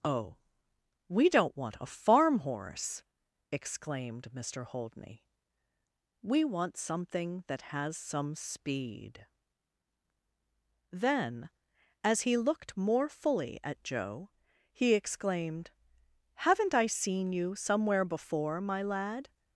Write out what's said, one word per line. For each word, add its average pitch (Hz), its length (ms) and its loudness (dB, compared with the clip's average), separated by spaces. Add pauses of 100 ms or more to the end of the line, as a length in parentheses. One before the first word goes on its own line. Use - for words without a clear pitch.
"Oh, 127 340 -2 (680)
we 240 220 4
don't 226 260 4
want 123 240 -6
a 123 60 -8
farm 277 540 6
horse!" 117 640 -6 (480)
exclaimed 127 840 -8
Mister 123 320 -8
Holdney. 113 600 -10 (960)
"We 269 200 4
want 180 320 0
something 175 720 -4
that - 240 -6
has 147 280 -4
some 147 360 -4
speed." 117 920 -8 (1600)
Then, 180 600 0 (520)
as 220 180 4
he 240 140 4
looked 240 400 0
more 226 340 2
fully 214 540 -2
at - 200 -8
Joe 113 480 -6 (420)
he 240 220 4
exclaimed: 170 760 -4 (800)
"Haven't 392 240 4
I 233 140 4
seen 190 440 0
you 180 220 0
somewhere 208 500 2
before, 160 560 -2
my 196 220 -2
lad? 202 480 -4 (260)